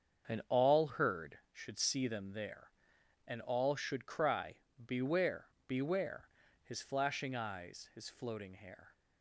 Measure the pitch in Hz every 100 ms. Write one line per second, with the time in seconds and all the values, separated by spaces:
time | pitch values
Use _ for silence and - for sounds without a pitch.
0 | _ _ - 110 - 123 131 151 156 -
1 | 135 87 78 - _ - - 104 - 135
2 | 127 110 98 104 101 - - _ _ _
3 | _ _ - 117 - 123 135 143 - 131
4 | - - 151 110 85 - _ - 117 127
5 | 135 175 175 85 - _ - 131 143 190
6 | 156 - - _ - _ - 120 - 135
7 | 139 - 135 127 110 95 87 - - -
8 | - - 120 107 98 95 95 - - _
9 | _ _